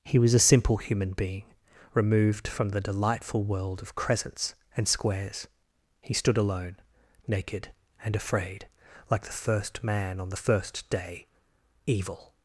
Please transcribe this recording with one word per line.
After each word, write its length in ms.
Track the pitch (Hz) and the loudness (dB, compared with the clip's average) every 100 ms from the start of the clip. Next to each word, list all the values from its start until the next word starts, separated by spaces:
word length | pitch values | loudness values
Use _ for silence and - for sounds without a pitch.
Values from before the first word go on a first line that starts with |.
He 160 | - 127 | 4 4
was 140 | 117 | 6
a 60 | 117 | 6
simple 380 | - 131 - 110 | 8 6 6 0
human 340 | - 104 95 | 0 -2 -2
being 320 | 95 95 98 - _ _ - - | -4 -6 -6 -14 _ _ -20 -4
removed 540 | 120 107 110 107 107 - | 0 4 6 4 2 -6
from 220 | - 107 | -4 -2
the 120 | 101 | -2
delightful 640 | 98 101 104 117 - 113 | -2 0 0 0 -2 -4
world 380 | 104 98 95 95 | -2 -2 -4 -6
of 140 | - | -10
crescents 600 | - - 117 - - - - _ - | -6 0 0 -2 -8 -10 -10 _ -4
and 100 | 104 | 0
squares. 600 | - 107 95 98 - - _ _ _ _ _ | 0 0 -2 -6 -10 -14 _ _ _ _ _
He 120 | - | -6
stood 260 | - - 113 | 0 2 2
alone, 380 | 101 92 90 95 _ _ _ _ - | 2 -2 -8 -12 _ _ _ _ -4
naked 440 | 98 - 98 - _ _ _ | -2 -2 -8 -10 _ _ _
and 120 | 110 104 | -4 -4
afraid, 520 | - 107 92 95 - _ - - - | 0 -2 -2 -12 -18 _ -20 -20 -2
like 140 | 104 | -2
the 80 | - | -2
first 500 | - - 107 - - | -6 -2 0 -2 -6
man 380 | 110 104 95 95 | -4 -2 -4 -6
on 100 | 92 | -6
the 60 | |
first 540 | 95 - 104 - - - | -4 2 2 0 -12 -6
day 380 | 104 87 87 - _ _ _ _ _ - | -6 -6 -14 -18 _ _ _ _ _ -2
evil. 460 | 107 95 87 - _ | -2 -2 -10 -16 _